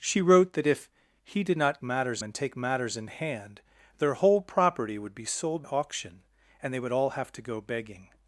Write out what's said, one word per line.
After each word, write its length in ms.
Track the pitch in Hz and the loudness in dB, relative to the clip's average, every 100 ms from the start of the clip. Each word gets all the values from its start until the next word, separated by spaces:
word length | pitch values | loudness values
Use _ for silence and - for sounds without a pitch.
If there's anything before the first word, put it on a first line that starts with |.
She 160 | - 202 | 0 2
wrote 340 | 180 185 185 | 8 8 8
that 120 | - | 2
if 240 | 147 135 - _ _ _ | 2 0 -2 _ _ _
he 200 | - 202 | -8 -4
did 160 | 196 160 | -2 2
not 240 | 143 143 | 2 0
matters 400 | 123 127 127 110 | -4 -2 -2 -4
and 100 | 107 | -8
take 240 | - 139 127 | -6 -6 -4
matters 400 | 123 131 120 110 | -4 -2 -2 -6
in 120 | 107 | -12
hand, 520 | - 160 117 101 101 _ _ _ _ | -8 -6 -6 -12 -20 _ _ _ _
their 160 | 147 | 0
whole 260 | 127 196 202 | 4 4 4
property 580 | 185 - 180 175 107 104 | 2 2 2 2 -6 -6
would 180 | 104 - | -10 -12
be 80 | |
sold 400 | 110 - 165 160 | -10 -6 -4 -6
auction 580 | 139 139 151 - 95 92 _ _ _ _ | -4 -4 -4 -10 -12 -20 _ _ _ _
and 100 | 135 | -8
they 80 | 127 | -6
would 120 | 123 | -2
all 200 | 127 135 | 0 0
have 200 | 139 127 | -2 -8
to 80 | - | -10
go 180 | 113 110 | -10 -10
begging. 500 | 104 117 110 92 95 _ | -6 -8 -8 -18 -20 _